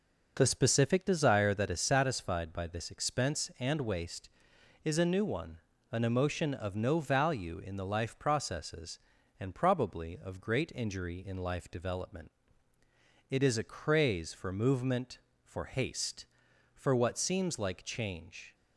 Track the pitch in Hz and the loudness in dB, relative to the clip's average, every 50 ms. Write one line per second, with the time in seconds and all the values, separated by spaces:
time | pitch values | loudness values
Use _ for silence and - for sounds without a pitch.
0 | _ _ _ _ _ _ _ - 135 123 - _ 143 120 - - 139 - - 185 | _ _ _ _ _ _ _ 4 4 4 4 _ 4 4 6 4 4 4 4 0
1 | - - 185 160 143 123 104 104 104 104 101 98 101 92 107 - - - 139 135 | 2 0 0 4 6 6 6 8 6 4 4 2 0 0 0 -2 0 2 4 4
2 | 135 131 117 - - - 92 85 82 82 - 87 85 82 87 85 - - - - | 4 2 0 -4 -2 -2 -2 -2 -2 -4 -6 -6 -6 -6 -6 -8 -10 -10 -10 -6
3 | - - - - 123 139 151 - - - - - 123 131 156 156 131 110 98 85 | -6 -4 0 0 0 0 0 -2 -6 -6 -6 -4 -2 -2 0 0 0 0 -2 -2
4 | 85 87 - - - - _ _ _ _ _ _ - _ _ _ _ 156 151 165 | -2 -6 -10 -14 -16 -20 _ _ _ _ _ _ -20 _ _ _ _ 0 2 2
5 | 175 175 175 196 214 165 107 85 82 82 80 82 _ _ _ _ _ _ - 117 | 2 4 2 2 0 0 -2 -4 -6 -8 -12 -16 _ _ _ _ _ _ -2 0
6 | 117 117 117 123 139 151 - - 170 147 135 110 - 101 95 107 110 127 156 170 | 2 2 4 4 2 2 0 -2 -2 -2 -2 -2 -4 -4 -2 -2 0 0 0 0
7 | 143 131 139 131 147 170 160 110 87 82 82 87 98 95 98 98 95 95 104 110 | 0 0 0 2 2 0 0 -2 -6 -6 -8 -8 -8 -8 -6 -6 -4 -2 -2 -2
8 | 117 110 - _ - 147 151 143 - - 92 78 69 - - 82 80 - - _ | -2 -2 -6 _ 0 0 0 0 0 -4 -6 -6 -8 -10 -12 -12 -12 -14 -14 _
9 | _ _ _ _ _ _ _ _ 101 95 - - - 180 202 165 123 92 - 85 | _ _ _ _ _ _ _ _ -10 -10 -4 0 2 2 4 2 0 -2 -2 -8
10 | 82 82 87 - - 98 95 92 - - 113 131 165 - - 127 117 107 92 95 | -8 -8 -10 -10 -10 -12 -12 -10 -4 -2 0 0 0 -2 -4 -6 -4 -4 -4 -4
11 | 90 85 85 92 92 95 92 92 90 90 90 87 - - - 87 82 92 90 92 | -4 -6 -6 -8 -8 -8 -6 -4 -4 -4 -4 -4 -6 -10 -12 -8 -4 -4 -4 -4
12 | 90 - - 82 80 - _ _ _ _ _ _ _ _ _ _ _ _ _ _ | -6 -10 -12 -16 -16 -18 _ _ _ _ _ _ _ _ _ _ _ _ _ _
13 | _ _ _ _ _ _ 139 131 139 135 113 113 - - - - - - 151 160 | _ _ _ _ _ _ 0 4 4 4 4 2 -4 -4 -10 -6 0 2 4 4
14 | 156 131 98 85 80 - - - - 92 92 101 113 131 139 123 123 131 127 123 | 4 4 2 0 -2 -6 -10 -8 -6 -4 -2 2 4 4 4 2 2 0 -2 -2
15 | 127 _ - - _ _ _ _ _ _ - - - - - 131 120 78 - - | -4 _ -14 -20 _ _ _ _ _ _ -8 -8 -8 -4 -2 -2 -2 -2 -2 -4
16 | - - - - - _ _ _ _ _ _ _ _ _ _ - - 143 131 120 | -6 -6 -6 -12 -18 _ _ _ _ _ _ _ _ _ _ -4 0 2 4 4
17 | 120 113 104 - - - 180 190 190 175 - - 104 92 92 - - - - - | 4 2 2 -2 -2 0 0 0 0 -2 -2 -2 -2 -4 -4 -4 -10 -8 -4 -4
18 | 113 101 90 80 82 87 - - - - _ _ _ _ _ | -4 -4 -4 -8 -12 -16 -18 -18 -18 -20 _ _ _ _ _